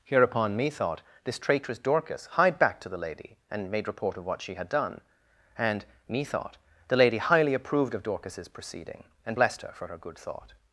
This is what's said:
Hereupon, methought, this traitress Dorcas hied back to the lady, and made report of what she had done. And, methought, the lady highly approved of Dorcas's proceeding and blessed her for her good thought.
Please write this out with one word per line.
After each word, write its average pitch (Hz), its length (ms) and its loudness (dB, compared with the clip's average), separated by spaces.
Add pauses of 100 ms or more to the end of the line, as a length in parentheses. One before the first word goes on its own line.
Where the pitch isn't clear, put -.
Hereupon, 117 540 4
methought, 110 440 -2 (220)
this - 160 -6
traitress 139 400 0
Dorcas - 460 -2
hied 175 340 4
back 123 220 4
to - 80 -12
the 92 80 -6
lady, 82 400 -10 (120)
and 98 220 -6
made 104 160 -2
report 98 300 -4
of 90 80 -12
what 90 160 -6
she 92 140 -10
had 87 140 -8
done. 135 320 -4 (560)
And, 107 280 -2 (240)
methought, - 480 -4 (300)
the 131 100 2
lady 123 200 8
highly 156 360 4
approved 131 400 0
of 98 100 -6
Dorcas's 92 440 -6
proceeding - 560 -14 (220)
and 113 120 -4
blessed 120 260 4
her - 140 -14
for 87 140 -10
her 87 80 -10
good 82 200 -14
thought. - 360 -12 (200)